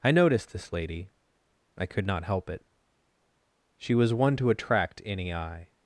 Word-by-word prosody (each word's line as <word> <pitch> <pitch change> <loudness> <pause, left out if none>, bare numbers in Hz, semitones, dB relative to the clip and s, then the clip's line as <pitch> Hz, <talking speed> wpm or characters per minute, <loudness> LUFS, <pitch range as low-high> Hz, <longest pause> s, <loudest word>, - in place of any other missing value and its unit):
I 130 - +6
noticed 165 - +5
this 90 -1 -11
lady; 85 +2 -6 0.7
I - - -3
could 105 - -4
not 90 -4 -1
help 95 0 -3
it. - - -9 1.1
She - - -2
was 120 -1 +4
one 135 +3 +4
to 125 -2 +2
attract 110 - +1
any 95 -4 -5
eye. 85 0 -8
95 Hz, 165 wpm, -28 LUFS, 85-120 Hz, 1.1 s, I